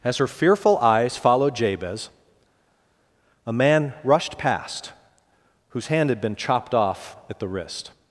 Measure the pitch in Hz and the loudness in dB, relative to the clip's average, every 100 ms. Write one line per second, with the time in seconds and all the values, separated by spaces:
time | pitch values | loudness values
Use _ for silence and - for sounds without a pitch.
0 | 123 123 131 - 165 202 208 202 117 110 | -4 -2 -2 2 2 4 4 4 4 4
1 | 123 - 123 127 139 117 110 92 87 107 | 2 0 2 4 2 0 -2 -2 -6 -10
2 | - _ _ _ _ _ _ _ _ _ | -12 _ _ _ _ _ _ _ _ _
3 | _ _ _ _ - 117 139 156 147 120 | _ _ _ _ -6 0 2 2 0 -4
4 | 123 151 - - 143 95 - - - - | 2 2 2 -4 -2 -2 -6 -14 -16 -20
5 | _ _ _ _ _ _ _ 123 - 160 | _ _ _ _ _ _ _ -10 -2 0
6 | 147 110 110 101 - 123 - 120 101 90 | 0 -2 -4 -6 -2 -2 0 0 0 -2
7 | - - - - 98 95 82 - - _ | -12 -20 -16 -10 -8 -8 -10 -14 -16 _
8 | _ | _